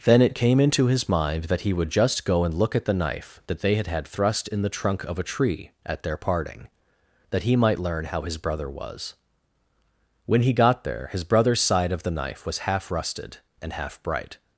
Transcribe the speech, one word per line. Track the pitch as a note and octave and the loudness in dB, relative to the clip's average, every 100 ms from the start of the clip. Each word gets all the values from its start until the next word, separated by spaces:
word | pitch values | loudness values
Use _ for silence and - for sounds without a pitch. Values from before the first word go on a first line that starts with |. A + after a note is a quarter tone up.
Then | - B2 | 8 8
it | B2 | 6
came | - A#2+ C3 | 4 4 4
into | C#3+ C#3+ B2+ | 4 4 2
his | C3 - | 2 2
mind | F2 D2+ D#2+ | 0 0 -2
that | E2 F2+ | -2 -2
he | G#2 | 0
would | F2 D#2+ | 0 0
just | G2+ B2+ - | 2 2 0
go | - F2 | 0 2
and | E2+ | 2
look | D#2+ A2 | 2 0
at | A#2+ | 0
the | - | 0
knife | F#2+ D#2 - - - - | 0 -2 -4 -12 -20 -8
that | F2 | -2
they | G2 | 0
had | G#2 F#2 | 0 0
had | E2 D2 | -4 -6
thrust | - G2+ A2 - | 0 0 0 -4
in | G#2 | -4
the | G2+ | -2
trunk | - G2+ G2 | -2 -2 -2
of | - E2+ | -4 -6
a | |
tree | F2 - C3 D#2 - _ | -6 -2 0 -2 -10 _
at | - D#2+ | -10 -6
their | E2+ D#2 | -6 -4
parting, | - F2 D#2 - - _ _ _ _ _ _ | -2 -2 -4 -12 -20 _ _ _ _ _ _
that | F#2+ | -2
he | G2 | 2
might | B2 A2 G#2+ | 4 4 2
learn | F2 E2 | -2 -4
how | D#2 E2+ | -4 -6
his | F2 D#2 | -6 -6
brother | D#2+ D#2 C#2 | -4 -4 -6
was. | C#2 - - - _ _ _ _ _ _ _ _ _ _ _ | -8 -12 -12 -14 _ _ _ _ _ _ _ _ _ _ _
When | - A#2 | 0 2
he | B2 | 2
got | B2 A#2 B2+ | 4 4 2
there | C#2+ A#1 C2 | -4 -8 -6
his | F#2+ | -6
brother's | E2 A2+ A#2 A#2+ | 2 4 4 2
side | - F#2 F2 | 2 2 0
of | F2+ | -2
the | F#2 | -2
knife | D#2+ C2+ - - | -4 -6 -8 -8
was | - | -6
half | - F#2+ - | -2 -4 -2
rusted, | E2 - - - - _ _ | -4 -4 -10 -12 -16 _ _
and | E2 | -10
half | - C#2+ - | -8 -10 -8
bright. | - D2 - - _ | -4 -4 -6 -20 _